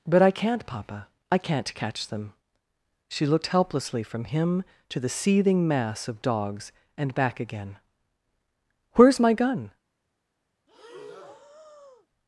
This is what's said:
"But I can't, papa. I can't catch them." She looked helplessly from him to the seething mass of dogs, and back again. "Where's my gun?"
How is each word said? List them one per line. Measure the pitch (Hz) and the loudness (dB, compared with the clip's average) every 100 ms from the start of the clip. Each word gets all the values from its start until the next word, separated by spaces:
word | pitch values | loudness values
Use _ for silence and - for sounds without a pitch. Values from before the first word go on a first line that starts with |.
| - | 2
"But | 180 | 4
I | 190 | 4
can't, | 190 214 240 | 4 -2 -2
papa. | - 117 - 104 - _ _ | -6 -10 -10 -14 -16 _ _
I | - | -2
can't | - 143 - | 0 -4 -4
catch | - 110 - - | -6 -8 -6 -10
them." | 110 104 _ _ _ _ _ _ _ _ | -8 -10 _ _ _ _ _ _ _ _
She | - | -4
looked | 143 160 - | 0 0 2
helplessly | 180 180 139 - 120 | 0 0 -2 -4 -6
from | 107 117 | -4 -8
him | 117 151 170 180 - _ _ | -4 -2 0 -2 -6 _ _
to | 147 | -6
the | 123 | -4
seething | - 202 196 196 185 165 | -2 2 4 4 4 2
mass | 143 113 107 - | 2 0 -4 -10
of | 110 | -4
dogs, | 131 110 101 107 - _ _ - | -2 0 -2 -6 -14 _ _ -6
and | 143 | -4
back | 135 131 - | 0 -2 -2
again. | 117 107 98 98 _ _ _ _ _ _ _ _ _ _ _ | -10 -8 -10 -14 _ _ _ _ _ _ _ _ _ _ _
"Where's | - 254 254 | 8 8 8
my | 233 | 2
gun?" | 220 247 233 101 _ _ _ _ _ _ _ _ _ _ _ 466 480 427 - - 480 571 605 622 587 554 494 359 _ | 2 0 -2 -8 _ _ _ _ _ _ _ _ _ _ _ -20 -18 -18 -18 -20 -20 -20 -20 -20 -20 -20 -20 _ _